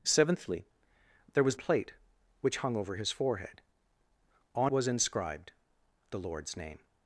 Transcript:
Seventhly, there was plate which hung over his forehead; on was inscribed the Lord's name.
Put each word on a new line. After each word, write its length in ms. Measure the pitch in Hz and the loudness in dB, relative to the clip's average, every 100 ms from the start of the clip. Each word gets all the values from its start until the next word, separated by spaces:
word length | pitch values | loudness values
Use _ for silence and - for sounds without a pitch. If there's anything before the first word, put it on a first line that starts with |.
Seventhly, 600 | - - 151 175 - 87 - _ _ _ _ _ - | 4 4 4 2 -2 -6 -6 _ _ _ _ _ 0
there 100 | - | 4
was 140 | 135 | 4
plate 400 | 131 - 147 - - _ _ _ _ | 2 0 0 0 -16 _ _ _ _
which 160 | 135 - | -2 0
hung 180 | 131 | -2
over 200 | 113 95 | -2 -4
his 160 | 98 104 | -4 -6
forehead; 520 | - 135 101 80 - _ _ _ _ _ _ _ _ _ | -2 -2 -2 -6 -16 _ _ _ _ _ _ _ _ _
on 180 | - 131 | 0 2
was 160 | 135 127 | 2 2
inscribed 640 | 120 - 110 85 76 - _ _ _ _ _ _ | 0 0 -2 -4 -8 -12 _ _ _ _ _ _
the 80 | 101 | -8
Lord's 360 | 90 80 78 - | -6 -8 -8 -10
name. 220 | 78 76 _ _ | -12 -14 _ _